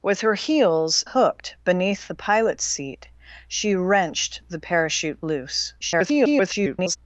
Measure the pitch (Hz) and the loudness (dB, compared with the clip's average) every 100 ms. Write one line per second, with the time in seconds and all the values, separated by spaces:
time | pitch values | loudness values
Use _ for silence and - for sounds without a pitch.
0 | 190 196 220 208 - 311 220 160 160 - | 0 0 0 0 0 2 4 2 0 -2
1 | - 262 202 - - - - 180 190 196 | 0 2 2 0 -14 -4 0 0 0 -2
2 | - 170 - 214 220 147 - - 139 - | -8 -10 0 2 2 -2 -6 -6 -8 -14
3 | - - - - - - 214 190 180 202 | -20 -20 -20 -20 -10 -4 0 0 4 2
4 | 170 - - - _ 165 - 170 160 - | 2 -4 -6 -8 _ -12 -2 0 2 0
5 | 160 143 160 151 127 - - - - 170 | -4 -6 -4 -4 -4 -6 -6 -8 0 2
6 | 175 294 277 285 285 - 190 127 - - | 4 4 4 4 2 0 -2 -2 -4 -4